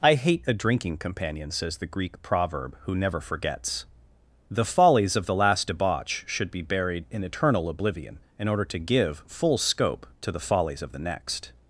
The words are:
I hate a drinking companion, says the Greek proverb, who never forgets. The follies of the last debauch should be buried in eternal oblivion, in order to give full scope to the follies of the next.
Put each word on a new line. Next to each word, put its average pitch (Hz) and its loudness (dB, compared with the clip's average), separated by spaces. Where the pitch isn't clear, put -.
I 156 8
hate 165 2
a 127 2
drinking 110 0
companion, 78 -6
says 82 -6
the 92 -8
Greek 92 -6
proverb, 80 -2
who 95 -4
never 92 0
forgets. - -6
The 110 -2
follies 135 6
of 95 0
the 98 0
last 101 2
debauch 87 -2
should - -4
be 90 -6
buried 87 -2
in 104 -6
eternal 92 0
oblivion, 80 -4
in 104 -4
order 104 0
to - -6
give 82 0
full 160 2
scope - 0
to - -4
the 85 -6
follies 80 0
of 73 -10
the 69 -12
next. - -8